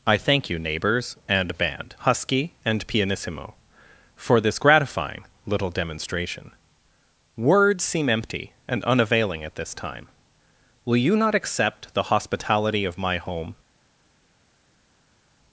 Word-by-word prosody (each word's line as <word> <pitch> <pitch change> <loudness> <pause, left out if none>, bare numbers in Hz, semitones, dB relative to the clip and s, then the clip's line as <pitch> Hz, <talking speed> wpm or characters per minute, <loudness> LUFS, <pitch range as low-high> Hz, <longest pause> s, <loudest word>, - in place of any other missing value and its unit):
I 110 -1 +6
thank 140 +4 +2
you, 85 - -2
neighbors 85 +10 -1
and 95 -3 +1
band - - -2
(husky 135 +5 0
and 110 -3 0
pianissimo), 100 -4 -3 0.6
for 115 - +3
this 110 0 0
gratifying 140 - +3 0.2
little 100 -3 -2
demonstration. 85 0 -5 0.8
Words 185 - +4
seem 155 -5 0
empty 115 0 -2 0.2
and - - -2
unavailing 115 -8 +2
at 75 - -11
this - - -7
time. - - -11 0.8
Will 120 -1 +2
you 155 - +3
not 220 -1 +2
accept 205 - -1
the - - +2
hospitality 105 -1 0
of 90 0 -5
my 90 -1 -1
home? 85 -1 -8
110 Hz, 120 wpm, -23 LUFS, 90-130 Hz, 0.8 s, I